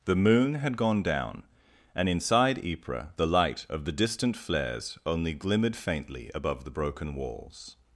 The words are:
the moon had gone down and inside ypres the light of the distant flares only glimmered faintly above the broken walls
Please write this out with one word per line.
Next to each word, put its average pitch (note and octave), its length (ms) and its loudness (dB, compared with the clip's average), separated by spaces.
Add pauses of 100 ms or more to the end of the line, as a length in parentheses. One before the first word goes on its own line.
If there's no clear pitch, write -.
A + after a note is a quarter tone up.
the F#2 100 4
moon A#2 400 6
had C#3 220 -2
gone A2 260 2
down C2+ 400 -2 (500)
and F#2 160 2
inside A#2 560 2
ypres D2+ 520 -6
the E2 100 2
light E2 420 2
of D2+ 160 -4
the E2+ 60 -2
distant A2+ 440 0
flares B1 720 -4
only E2 300 0
glimmered G#2+ 400 0
faintly C2+ 580 -6
above C#2 300 -4
the C2+ 80 -10
broken D2 420 -4
walls - 640 -10 (200)